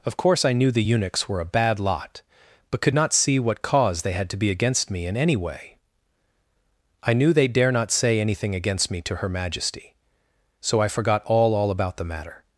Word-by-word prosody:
Of - - -5
course 180 -3 +3
I 135 - +3
knew 130 +2 +3
the 115 -2 +1
eunuchs 105 -4 0
were 95 -4 -4
a 85 +6 -8
bad 115 -2 +2
lot, 95 -7 -5 0.5
but - - -5
could 145 -1 +2
not 155 +1 +2
see 135 -2 +5
what 115 -4 -2
cause 110 -12 +1
they 95 - -3
had 90 0 -5
to - - -6
be 105 0 0
against 120 +5 0
me 90 -2 -6
in 95 +6 -5
any 155 +4 +2
way. 85 -7 -8 1.3
I 120 - +1
knew 140 +8 +4
they 145 -5 +4
dare 130 +1 +3
not 115 -3 -1
say 115 -4 +3
anything 105 -1 -3
against 95 +1 -1
me 90 -3 -6
to 90 - -5
Her 100 - -5
Majesty, 90 -2 -5 0.7
so 115 - +1
I 105 - +2
forgot 105 -1 0
all 115 -1 +3
all 105 -1 0
about 95 -2 -3
the - - -7
matter. 80 -2 -11
105 Hz, 215 wpm, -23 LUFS, 95-125 Hz, 1.3 s, see